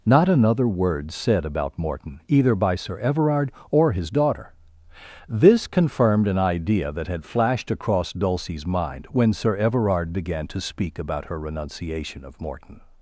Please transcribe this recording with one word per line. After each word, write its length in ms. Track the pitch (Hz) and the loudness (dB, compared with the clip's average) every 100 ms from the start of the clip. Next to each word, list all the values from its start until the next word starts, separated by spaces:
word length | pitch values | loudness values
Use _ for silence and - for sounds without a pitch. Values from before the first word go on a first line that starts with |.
Not 220 | 107 139 185 | 4 4 6
another 400 | 165 110 117 123 | 4 4 4 0
word 440 | 90 92 78 76 | 0 0 -2 -6
said 340 | - - 101 | -6 0 0
about 320 | 78 76 71 - | 0 -4 -6 -4
Morton, 440 | 80 67 78 71 - | -6 -6 -10 -16 0
either 280 | 139 131 | 2 4
by 200 | 101 98 | 2 0
Sir 220 | 90 - 87 | -2 -6 -6
Everard 520 | 120 147 151 147 143 - - | -4 0 0 0 -4 -8 0
or 220 | 151 160 | 2 4
his 180 | 95 80 | 0 -2
daughter. 440 | 147 147 117 - - - - - - - - - | 0 0 -2 -10 -20 -20 -20 -20 -20 -20 -20 -8
This 400 | 110 165 226 - | 6 6 6 2
confirmed 600 | - 160 - 117 107 101 | 0 0 4 4 4 2
an 100 | 95 | 2
idea 540 | 92 87 82 107 73 | 0 0 0 0 0
that 160 | 76 82 | -6 -6
had 180 | 85 - | -6 -4
flashed 440 | 120 113 127 - | 0 0 0 -4
across 420 | 110 - 95 - | -4 0 0 -2
Dulcie's 540 | 95 95 90 - 80 80 | -2 0 -2 -4 -8 -4
mind 420 | 90 80 65 - | -2 -2 -8 -4
when 220 | 127 117 | 2 2
Sir 220 | 101 117 101 | 2 -2 0
Everard 560 | 110 123 104 90 82 | 0 2 0 0 -2
began 340 | 90 85 80 76 | -4 -4 -6 -6
to 120 | 98 | -8
speak 380 | - - 90 - | -8 -4 -6 -4
about 280 | 76 76 - | -6 -6 -6
her 120 | 80 | -8
renunciation 880 | 78 78 76 - 82 80 73 - | -6 -6 -8 -10 -8 -6 -8 -12
of 160 | 67 - | -18 -10
Morton. 400 | 76 65 - - - - | -10 -10 -16 -20 -20 -20